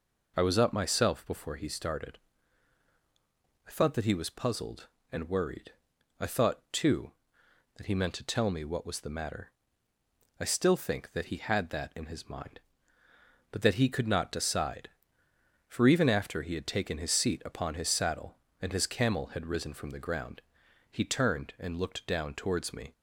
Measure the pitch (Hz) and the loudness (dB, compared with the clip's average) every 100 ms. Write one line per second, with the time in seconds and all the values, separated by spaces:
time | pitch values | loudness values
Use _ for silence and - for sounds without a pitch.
0 | _ _ _ - 92 92 117 110 90 - | _ _ _ 2 4 4 4 2 0 4
1 | 110 82 - 87 - 71 76 - 85 78 | 2 2 -6 -8 -8 -8 -8 -4 -4 -4
2 | - - _ _ _ _ _ _ _ _ | -6 -14 _ _ _ _ _ _ _ _
3 | _ _ _ _ _ _ - - 160 123 | _ _ _ _ _ _ -18 2 4 4
4 | 107 90 82 - 123 110 57 - - _ | 2 2 0 -2 -2 -2 -6 -10 -18 _
5 | _ 101 82 95 80 - - _ _ _ | _ -8 -2 -2 -2 -6 -14 _ _ _
6 | _ _ 87 - 110 - _ - 156 85 | _ _ -4 2 2 2 _ 2 4 2
7 | - _ _ _ _ _ _ - 82 95 | -2 _ _ _ _ _ _ -12 -2 0
8 | 92 - - - 110 85 76 85 85 - | 0 -2 -4 0 0 0 -2 -4 -4 -8
9 | 73 78 76 - - _ _ _ _ _ | -6 -6 -6 -8 -14 _ _ _ _ _
10 | _ _ _ _ 90 - 185 185 - 71 | _ _ _ _ -2 2 4 4 0 -4
11 | - 85 - 82 - 107 85 78 69 - | -4 -6 -4 -6 0 0 0 -6 -6 -10
12 | 80 82 - 67 - - _ _ _ _ | -10 -10 -10 -10 -12 -16 _ _ _ _
13 | _ - - _ _ 104 107 98 131 - | _ -20 -20 _ _ 2 4 6 4 4
14 | 110 95 80 85 - 92 73 - - _ | 2 2 2 -2 0 0 -2 -4 -16 _
15 | _ _ _ _ _ _ _ - 123 165 | _ _ _ _ _ _ _ 6 8 8
16 | 135 104 - 80 80 82 - 104 90 80 | 6 4 0 -6 -4 -4 -2 -2 -2 -4
17 | 85 - - - - - 85 78 82 - | 0 2 2 0 -6 -4 -4 -2 -2 0
18 | 87 76 - _ _ _ 90 87 - - | 0 -2 -8 _ _ _ -4 -2 -2 2
19 | 120 90 65 87 82 85 78 71 76 69 | 2 2 -4 -8 -4 -4 -4 -8 -10 -8
20 | 76 82 60 - _ _ _ _ _ - | -4 -4 -4 -14 _ _ _ _ _ -4
21 | 104 - 127 73 73 - 92 85 90 - | -2 2 2 0 -6 -8 -6 -2 -4 -4
22 | - 87 73 73 98 87 - - - _ | -2 -2 -2 -4 -2 -2 -2 -10 -14 _